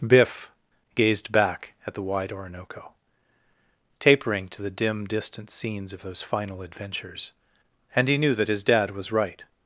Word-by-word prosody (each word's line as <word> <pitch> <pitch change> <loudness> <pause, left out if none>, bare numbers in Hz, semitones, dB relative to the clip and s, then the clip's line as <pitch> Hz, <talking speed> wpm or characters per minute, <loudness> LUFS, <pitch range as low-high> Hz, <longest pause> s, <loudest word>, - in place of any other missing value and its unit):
Biff 125 +1 +6 0.5
gazed 110 -3 +3
back - - +1
at - - -8
the 105 - -8
wide 95 0 -3
Orinoco, 90 -1 -13 1.1
tapering 115 -10 +4
to 100 - -10
the 100 - -5
dim, 105 +1 -2
distant 110 +1 -3
scenes 100 -4 -1
of 95 - -13
those 95 -2 -3
final 95 -3 -5
adventures, 95 +2 -7 0.6
and 125 +1 +4
he 140 +1 +4
knew 145 -2 +3
that 110 -3 0
his 105 -2 0
dad 105 -2 +4
was 100 +1 -7
right. 105 -5 -1
105 Hz, 155 wpm, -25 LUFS, 95-110 Hz, 1.1 s, Biff